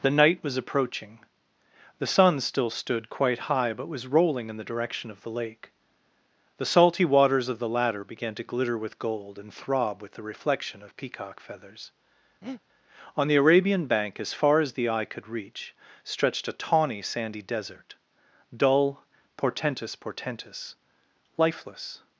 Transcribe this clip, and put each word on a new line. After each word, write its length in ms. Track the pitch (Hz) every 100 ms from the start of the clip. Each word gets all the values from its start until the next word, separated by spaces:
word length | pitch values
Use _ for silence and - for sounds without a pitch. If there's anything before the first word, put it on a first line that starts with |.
The 100 | 139
night 280 | 147 151 185
was 160 | 151 127
approaching. 600 | 120 139 127 - 104 113 _ _ _ _ _ _ - _
The 80 | 131
sun 320 | - 185 147
still 320 | - - 120
stood 400 | - - 117 110
quite 400 | - 131 120 -
high 200 | 135 120
but 160 | 110 160
was 200 | 135 123
rolling 420 | 147 175 131 113
in 80 | 110
the 60 |
direction 480 | 104 117 117 - 113
of 100 | 101
the 80 | 117
lake. 400 | 117 113 110 - _ _ _ _ _ _ _ _ _
The 80 |
salty 400 | 131 180 170 -
waters 440 | 165 139 135 135 123
of 100 | 113
the 100 | 117
latter 360 | 120 120 104
began 300 | 98 - 117
to 100 | 107
glitter 340 | - 120 123 117
with 200 | 107 -
gold 400 | 117 110 101 101
and 140 | 104
throb 480 | - - 135 113 98
with 120 | 101
the 100 | -
reflection 600 | 107 104 151 139 - 110
of 100 | 101
peacock 460 | - 131 - 98 98
feathers. 500 | - 101 98 104 - _ _ _ _ _ 214 254 _ _ _ - - -
On 100 | 147
the 80 |
Arabian 520 | 147 147 175 190 196 135
bank 340 | 110 104 -
as 120 | 104
far 280 | - 147 156
as 120 | 147
the 160 | - 120
eye 160 | 113
could 220 | 107 - 110
reach, 480 | 113 95 - - _ - -
stretched 420 | - - 135 - -
a 60 |
tawny, 480 | - - 160 151 104
sandy 400 | - 123 110 107
desert 540 | 101 117 101 92 _ - _ _ _ _ _
dull, 500 | 117 139 135 143 139 _ _ _
portentous 640 | - 131 - 151 131 113 -
portentous, 760 | 110 - 127 120 107 - - - _ _ _ _ _ -
lifeless. 680 | 165 - - 98 - - _